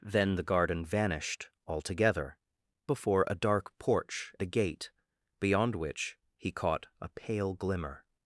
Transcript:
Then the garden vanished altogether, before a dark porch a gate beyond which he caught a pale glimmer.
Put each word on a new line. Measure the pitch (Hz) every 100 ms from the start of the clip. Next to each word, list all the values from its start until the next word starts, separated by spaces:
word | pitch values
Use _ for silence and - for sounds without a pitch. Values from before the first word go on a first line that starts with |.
Then | 104 101 98
the | 92
garden | 82 90 87 85
vanished | 82 104 104 78 - - - _ -
altogether, | 78 - 90 110 92 69 - _ _ _ _ -
before | 139 - 95 -
a |
dark | 92 107 104 - _
porch | - 101 - - - -
a | 92
gate | 113 95 78 - _ _ _ _ _
beyond | 98 98 117
which | 104 78 - - - _ _
he | 95
caught | - 87 80 - _
a | -
pale | - - 107 98
glimmer. | 95 95 92 73 67 _ _